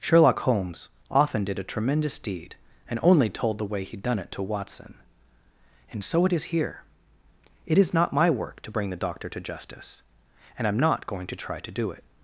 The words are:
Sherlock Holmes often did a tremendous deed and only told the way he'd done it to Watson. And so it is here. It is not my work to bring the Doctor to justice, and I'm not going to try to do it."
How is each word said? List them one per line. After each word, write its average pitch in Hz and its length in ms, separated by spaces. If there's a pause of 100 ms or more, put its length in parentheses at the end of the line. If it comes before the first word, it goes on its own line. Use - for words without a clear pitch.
Sherlock 165 400
Holmes 95 480 (220)
often 135 340
did 98 140
a 95 40
tremendous 139 540
deed 90 380 (340)
and 117 140
only 160 260
told 107 300
the 110 60
way 101 180
he'd 98 180
done 123 180
it - 120
to - 100
Watson. 101 540 (960)
And 104 120
so 175 220
it 180 80
is 160 120
here. 131 380 (840)
It 160 100
is 185 160
not 170 180
my 151 180
work 98 340
to - 80
bring 104 180
the 92 60
Doctor 87 340
to - 120
justice, - 640 (560)
and 117 80
I'm 104 140
not 147 260
going 92 220
to - 80
try - 240
to - 100
do 101 220
it." - 120 (200)